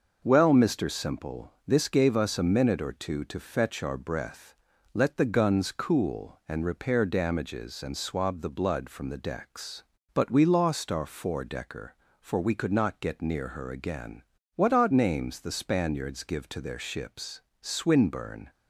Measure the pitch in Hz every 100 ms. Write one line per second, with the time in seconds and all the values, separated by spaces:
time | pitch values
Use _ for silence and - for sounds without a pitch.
0 | _ _ 110 135 165 131 113 - 80 -
1 | - - 73 64 58 _ - 139 - 143
2 | 135 113 107 - 87 104 127 80 71 65
3 | - 73 73 - - - 113 - 76 67
4 | 64 80 57 - - _ _ _ _ 104
5 | 139 - 127 117 107 98 92 - - 156
6 | 87 55 55 - - 78 85 82 - 123
7 | 101 92 85 85 71 62 58 - 69 67
8 | - 92 95 90 80 71 95 76 65 -
9 | 69 67 78 62 - - - - _ _
10 | _ - - 131 160 175 170 151 - 82
11 | 73 - 95 76 62 64 - - 55 _
12 | _ _ - 95 95 101 95 104 107 -
13 | 85 - 80 78 64 71 64 65 87 73
14 | 58 57 _ _ _ - 214 254 233 131
15 | 107 73 62 - 87 - - 95 82 71
16 | 67 67 - 78 - - 67 60 - -
17 | 62 - - - _ _ - - 165 151
18 | 92 65 57 107 - _